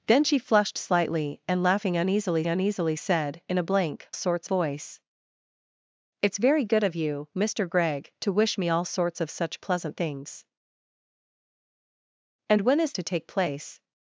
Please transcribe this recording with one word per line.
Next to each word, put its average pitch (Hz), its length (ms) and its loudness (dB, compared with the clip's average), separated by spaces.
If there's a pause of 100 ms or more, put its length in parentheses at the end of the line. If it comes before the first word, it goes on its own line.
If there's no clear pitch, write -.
Then 262 160 6
she 285 160 2
flushed 208 380 2
slightly, 160 680 0
and 180 160 0
laughing 185 320 2
uneasily 175 520 0
uneasily 175 480 0
said, 156 540 -2
in 180 100 0
a 180 40 0
blank, 170 500 -2
sorts - 360 -4
voice 156 560 -4 (1200)
"It's 202 160 0
very 269 260 2
good 214 200 2
of 175 100 0
you, 151 400 -2
Mister 196 320 -2
Gregg, 165 460 0 (100)
to 196 100 0
wish 214 240 2
me 175 140 0
all 170 140 2
sorts 175 360 -2
of 160 120 -2
such - 280 -4
pleasant 175 360 -4
things." 147 500 -6 (2000)
"And 208 120 4
when 262 180 2
is 320 140 0
to 175 120 -6
take - 240 -4
place?" 151 520 -4 (200)